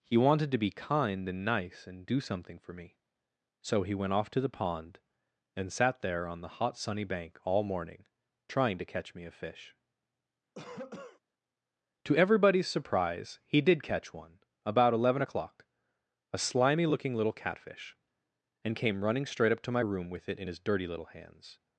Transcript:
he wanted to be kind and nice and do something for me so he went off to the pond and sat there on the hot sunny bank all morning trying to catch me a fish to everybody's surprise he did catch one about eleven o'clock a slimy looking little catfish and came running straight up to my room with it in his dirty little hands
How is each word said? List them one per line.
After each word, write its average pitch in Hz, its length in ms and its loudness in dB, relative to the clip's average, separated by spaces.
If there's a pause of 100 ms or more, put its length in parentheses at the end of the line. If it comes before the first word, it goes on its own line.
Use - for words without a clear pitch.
he - 160 2
wanted 147 340 4
to 131 60 0
be 107 140 2
kind 101 580 -2
and 92 160 -6
nice 101 420 -4
and 92 180 -14
do 120 140 0
something 87 400 -8
for - 140 -16
me 87 240 -16 (640)
so 104 220 2
he 98 120 -2
went 98 180 -2
off 104 180 0
to 131 100 0
the 135 80 -2
pond 85 500 -6 (560)
and 95 160 -6
sat 127 300 2
there 87 260 -2
on 85 140 -8
the 87 160 -12
hot 120 180 -2
sunny 104 280 -6
bank 90 420 -6
all 98 180 2
morning 87 420 -6 (420)
trying 117 300 0
to 87 80 -8
catch - 300 -8
me 85 100 -12
a - 60 -12
fish - 440 -14 (2250)
to 147 120 2
everybody's 190 520 6
surprise 92 760 -2
he 143 180 4
did 160 220 4
catch - 300 -4
one 82 260 -18 (260)
about 120 280 6
eleven 123 280 4
o'clock - 460 -6 (640)
a 95 60 -6
slimy 143 480 4
looking 139 280 0
little 110 180 2
catfish - 640 -10 (680)
and 110 120 -2
came 101 280 -2
running 123 220 0
straight 110 260 2
up 113 100 0
to 123 100 -6
my 120 100 2
room 98 300 -2
with 90 200 -10
it 98 100 -6
in 95 100 -6
his 87 120 -8
dirty 98 280 0
little 82 200 -8
hands 82 520 -20 (200)